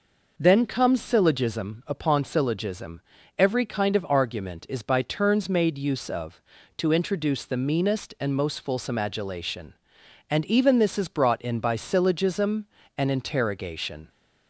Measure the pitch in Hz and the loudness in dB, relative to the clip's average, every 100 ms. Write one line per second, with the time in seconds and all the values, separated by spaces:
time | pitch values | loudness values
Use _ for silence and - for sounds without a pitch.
0 | _ _ _ _ 151 202 240 - 254 254 | _ _ _ _ 6 6 4 2 4 4
1 | - 226 175 127 120 107 98 110 - 147 | 2 4 4 4 0 0 -6 -8 -8 -4
2 | 165 147 135 165 131 107 107 90 92 85 | 2 2 2 0 0 -2 -4 -6 -10 -14
3 | _ - - - 196 233 247 - 196 202 | _ -20 -14 2 2 2 -2 0 0 0
4 | 175 139 123 107 95 85 - 127 - 131 | 2 2 2 -2 -6 -8 -8 -8 0 -2
5 | 131 - 202 208 180 185 170 143 139 135 | -2 0 2 2 0 0 0 0 -2 -2
6 | - 87 80 - _ - - - 160 160 | -4 -6 -8 -14 _ -20 -18 -4 2 2
7 | 170 185 147 135 - 127 135 160 190 214 | 0 -2 0 -2 -2 -2 0 0 0 -2
8 | - - 139 139 147 - - 127 - 117 | -6 -6 -2 0 -2 -4 -4 -4 -2 -2
9 | 104 104 98 90 85 92 76 - _ _ | -2 -4 -6 -6 -8 -10 -14 -20 _ _
10 | - - _ 156 151 226 262 247 214 - | -20 -20 _ -2 2 4 4 4 2 0
11 | 180 - 127 117 123 117 117 117 - 185 | -4 2 2 2 -2 -2 -2 -2 0 2
12 | 185 170 190 175 202 214 208 _ _ - | 2 2 -2 0 -2 -2 -8 _ _ -4
13 | 139 135 - 143 113 101 92 80 - 78 | 0 0 -2 -2 -2 -2 -8 -8 -10 -10
14 | 80 _ _ _ | -16 _ _ _